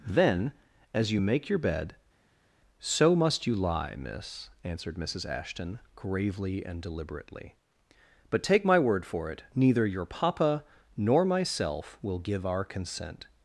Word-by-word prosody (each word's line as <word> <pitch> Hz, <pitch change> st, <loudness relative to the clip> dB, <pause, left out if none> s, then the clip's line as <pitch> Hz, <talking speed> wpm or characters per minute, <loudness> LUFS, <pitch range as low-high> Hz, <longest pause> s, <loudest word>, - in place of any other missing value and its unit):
Then 105 Hz, +11 st, +3 dB, 0.4 s
as 110 Hz, 0 st, +1 dB
you 105 Hz, -2 st, +2 dB
make 120 Hz, +9 st, +1 dB
your 200 Hz, -, +2 dB
bed, 160 Hz, -, -2 dB, 0.8 s
so 160 Hz, +3 st, +5 dB
must 160 Hz, -6 st, +3 dB
you 120 Hz, -, +2 dB
lie, 85 Hz, -7 st, -2 dB
miss" -, -, -10 dB, 0.2 s
answered 85 Hz, -2 st, -7 dB
Missus -, -, -5 dB
Ashton, 90 Hz, +5 st, -7 dB, 0.2 s
gravely 95 Hz, 0 st, -3 dB
and 85 Hz, -1 st, -9 dB
deliberately." 80 Hz, -2 st, -11 dB, 0.8 s
But -, -, +1 dB
take 200 Hz, +1 st, +5 dB
my 185 Hz, -1 st, +8 dB
word 105 Hz, -, +2 dB
for 80 Hz, -2 st, -5 dB
it, -, -, -13 dB
neither 130 Hz, -4 st, +5 dB
your 95 Hz, -3 st, -4 dB
papa 150 Hz, -, +1 dB, 0.3 s
nor 125 Hz, -, +5 dB
myself 170 Hz, -, -1 dB
will 95 Hz, -4 st, -3 dB
give 100 Hz, +1 st, -4 dB
our 95 Hz, +1 st, -1 dB
consent. 95 Hz, -4 st, -8 dB
100 Hz, 145 wpm, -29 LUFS, 90-150 Hz, 0.8 s, my